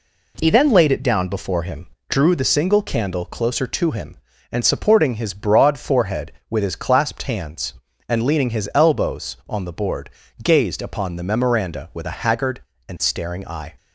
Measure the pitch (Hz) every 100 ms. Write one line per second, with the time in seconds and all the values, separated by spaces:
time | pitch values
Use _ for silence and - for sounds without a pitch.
0 | _ _ _ - 160 226 294 208 156 131
1 | 123 101 92 95 - 87 82 76 - -
2 | _ 135 151 170 127 - 175 208 208 123
3 | 101 90 90 - 120 - 127 - 170 110
4 | 78 - _ _ _ 123 117 - - 220
5 | 147 110 110 92 104 110 143 143 - 127
6 | 98 80 73 - _ 113 98 - - 131
7 | 151 - - 110 76 78 - - _ _
8 | - 113 120 151 127 110 101 139 165 117
9 | 85 69 - - - 107 90 85 101 71
10 | 71 _ _ - 113 156 104 - 120 -
11 | 95 87 90 113 127 117 92 80 69 82
12 | - - 117 117 131 127 _ _ - 87
13 | - - 85 90 - 80 73 - _